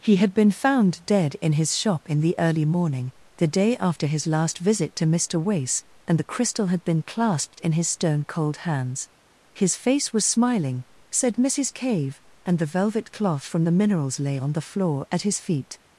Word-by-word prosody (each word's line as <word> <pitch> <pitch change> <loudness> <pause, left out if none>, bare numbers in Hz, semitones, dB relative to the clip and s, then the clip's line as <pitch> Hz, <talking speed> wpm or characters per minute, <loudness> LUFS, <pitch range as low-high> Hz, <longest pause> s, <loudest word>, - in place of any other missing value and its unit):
He 215 -3 +6
had 200 0 +3
been 215 0 +6
found 200 - +2
dead 190 -10 +2
in 160 -1 +2
his 155 0 +2
shop 185 -8 -1
in 150 0 +1
the 165 +3 +2
early 160 -2 +2
morning, 150 -6 -1 0.2
the 170 - +2
day 195 +10 +2
after 175 - -1
his 150 0 -2
last 160 0 0
visit 180 -4 0
to 165 - 0
Mister 170 +1 +1
Wace, 160 -8 0 0.2
and 170 - +3
the 155 - -1
crystal 230 -4 -1
had 180 -1 -2
been 165 -3 +1
clasped 215 - -2
in 165 -2 0
his 165 -1 +1
stone 150 -5 0
cold 150 0 -4
hands. 130 -6 -4 0.4
His 190 -3 +1
face 260 -1 +1
was 215 -4 +3
smiling, 175 - +1 0.3
said 245 -4 +2
Missus 270 0 +2
Cave, 165 - -3 0.2
and 175 -2 +1
the 160 -3 -2
velvet 210 +4 -1
cloth 170 -10 -2
from 165 +2 -1
the 170 +1 +3
minerals 175 -11 +1
lay 140 -1 -2
on 140 +3 -3
the 160 -2 -4
floor 160 -6 -2
at 180 +1 -1
his 205 -2 +1
feet. 150 -9 -5
170 Hz, 200 wpm, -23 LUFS, 150-205 Hz, 0.4 s, He